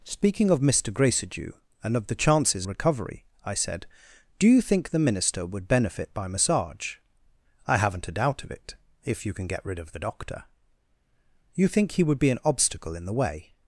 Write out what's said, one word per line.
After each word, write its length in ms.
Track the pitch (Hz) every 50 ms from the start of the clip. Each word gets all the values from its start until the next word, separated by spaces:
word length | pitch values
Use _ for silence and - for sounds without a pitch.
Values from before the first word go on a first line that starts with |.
| -
"Speaking 460 | - - - - 208 196 - 214 196
of 120 | 175 127
Mister 300 | 135 143 - - - 120
Gracedieu, 600 | 98 123 135 127 - - - 92 - 85 - - - _ _ _ _ _ -
and 120 | 110 117
of 120 | 120 104
the 80 | - -
chances 520 | - - 160 151 156 139 - - 98 90
recovery," 600 | 98 98 - - 165 151 120 90 - - - _ _ _ _ _
I 80 | 110 101
said, 320 | - - 92 87 95 - - _ _ - - - _ _ _ _ _
"do 100 | 190 226
you 140 | 254 254 -
think 260 | - 202 185 147 -
the 180 | - 160 156
Minister 380 | 135 104 92 - - - 98 90
would 240 | 87 98 101 92 -
benefit 460 | 127 127 117 95 - - 82 _ _
by 120 | 107 98
Massage?" 720 | 92 92 98 - - 170 131 87 76 - - - - - _ _ _ _ _ _ _ _ _ _ _ _ _ _
"I 100 | - 131
haven't 320 | 104 107 101 90 90 - -
a 40 | 82
doubt 300 | 107 117 143 135 - -
of 80 | -
it, 240 | 67 - _ - - _ _ _ _ _ _
if 220 | 123 110 - -
you 80 | 107 92
can 120 | - 92
get 180 | 87 95 - _
rid 140 | 98 92 85
of 120 | 82 80
the 140 | - 82 90
doctor." 400 | 110 - _ - - - - - _ _ _ _ _ _ _ _ _ _ _ _ _ _ _ _ _ _ _ _ _ _
"You 140 | - 190
think 260 | 180 - 214 208 175 -
he 100 | - 175
would 160 | 151 147 131
be 120 | 147 135
an 80 | 123 - _
obstacle 520 | 156 135 - - - - - - 82 82
in 100 | 85 87
the 140 | 92 107 131
way?" 340 | 131 85 78 78 - _ _ _ _